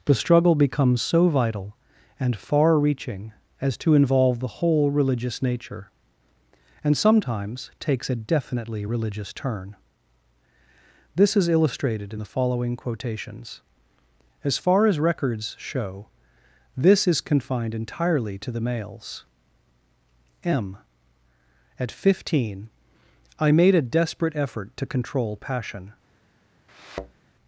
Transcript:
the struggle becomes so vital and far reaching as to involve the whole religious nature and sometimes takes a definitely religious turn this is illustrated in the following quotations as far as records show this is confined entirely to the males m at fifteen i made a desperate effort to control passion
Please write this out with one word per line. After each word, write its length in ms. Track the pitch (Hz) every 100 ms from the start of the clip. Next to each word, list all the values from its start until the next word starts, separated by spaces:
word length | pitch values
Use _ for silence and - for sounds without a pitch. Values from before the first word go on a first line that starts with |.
the 100 | -
struggle 400 | 131 - 170 170
becomes 460 | 151 143 - 131 123
so 260 | - 170 180
vital 480 | 143 117 107 101 - _ _ _ _
and 160 | 127
far 440 | 110 - 147 160 156
reaching 540 | 147 143 - 98 110 _ _ _
as 180 | 139 -
to 160 | 165
involve 460 | 151 131 135 131 120
the 220 | 123 -
whole 320 | 170 156 143
religious 520 | 143 135 127 123 -
nature 480 | 127 123 - 101 98 _ _ _ _ _ _ _ _ _
and 140 | 147 147
sometimes 760 | 214 226 139 107 101 123 - _
takes 280 | - 131 -
a 60 |
definitely 680 | 123 110 156 - 120 113 110
religious 500 | 104 117 110 101 104
turn 420 | - 135 104 95 104 _ _ _ _ _ _ _ _ _ _ _ _ _
this 200 | 156 202
is 140 | 208 170
illustrated 640 | 165 160 - 131 110 101
in 80 | 110
the 60 |
following 520 | 104 - 127 123 120 120
quotations 840 | 127 113 123 110 - 110 117 - _ _ _ _ _ _ _ _
as 140 | 143 127
far 280 | 180 190 220
as 120 | 156
records 560 | 160 160 135 113 107 -
show 500 | - 131 101 95 107 _ _ _ _ _ _ -
this 300 | 156 202 -
is 140 | 156
confined 520 | - 147 - 127 117
entirely 640 | 113 113 - 175 151 110 98
to 120 | -
the 100 | 113
males 640 | 117 120 98 107 - - _ _ _ _ _ _ _ _ _ _ _ _
m 320 | 175 143 98 98 _ _ _ _ _ _ _ _ _ -
at 140 | 123
fifteen 760 | - 196 190 - 151 110 98 110 _ _ _ _ _ _ -
i 140 | 151
made 240 | 151 185 185
a 60 |
desperate 540 | 123 160 165 - 165 151
effort 400 | 139 113 95 -
to 100 | 131
control 500 | 131 120 135 113 104
passion 580 | - 127 - 98 95 - _ _ _ _ _ _ _ - - - 92 _ _ _